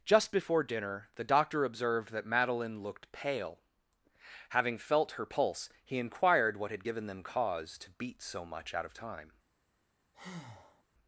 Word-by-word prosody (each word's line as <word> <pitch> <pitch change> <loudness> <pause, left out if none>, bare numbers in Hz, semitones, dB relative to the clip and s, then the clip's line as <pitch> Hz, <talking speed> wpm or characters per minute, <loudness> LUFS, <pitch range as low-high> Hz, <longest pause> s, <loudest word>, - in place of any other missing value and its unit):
Just 220 +1 +7
before 165 -5 +3
dinner, 105 -5 -5
the 115 - -5
Doctor 150 +3 +4
observed 115 -2 0
that 110 - -4
Madeline 120 -2 +1
looked 100 0 -10
pale: 140 -1 -4 0.9
having 120 -2 +2
felt 150 +5 +3
her - - -6
pulse, - - 0 0.2
he 130 - -3
inquired 120 - +5
what 105 +1 -5
had - - -7
given 115 -2 -4
them 95 -1 -9
cause 80 -2 -2
to 95 - -14
beat 120 +7 -9
so 85 - -7
much 85 - -9
out - - -2
of - - -13
time. 95 -9 -12
115 Hz, 150 wpm, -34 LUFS, 105-130 Hz, 0.9 s, Just